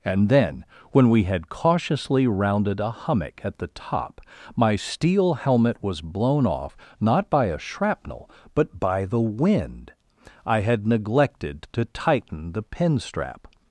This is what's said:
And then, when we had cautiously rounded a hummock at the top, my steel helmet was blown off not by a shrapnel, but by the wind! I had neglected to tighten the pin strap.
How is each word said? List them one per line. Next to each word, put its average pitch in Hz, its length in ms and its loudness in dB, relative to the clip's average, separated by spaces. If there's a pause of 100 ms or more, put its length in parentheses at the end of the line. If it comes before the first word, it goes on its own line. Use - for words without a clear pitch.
And 101 260 2
then, 92 360 2 (260)
when 131 180 6
we 113 140 4
had 90 260 -2
cautiously 147 760 0
rounded 101 540 0
a 107 100 -4
hummock 110 540 -4
at 101 160 -8
the 87 80 -6
top, - 520 -8 (360)
my 110 200 4
steel 180 600 0
helmet 120 460 2
was 90 200 -4
blown 110 460 0
off 71 280 -4 (240)
not 120 300 2
by 139 160 2
a 78 140 -4
shrapnel, - 680 -8 (260)
but - 240 0
by 95 260 0
the 110 140 -2
wind! 107 760 -2 (520)
I 110 160 2
had 107 260 0
neglected 110 880 0
to 117 120 -2
tighten 85 680 -4
the 107 100 -8
pin 165 340 0
strap. - 500 -8 (220)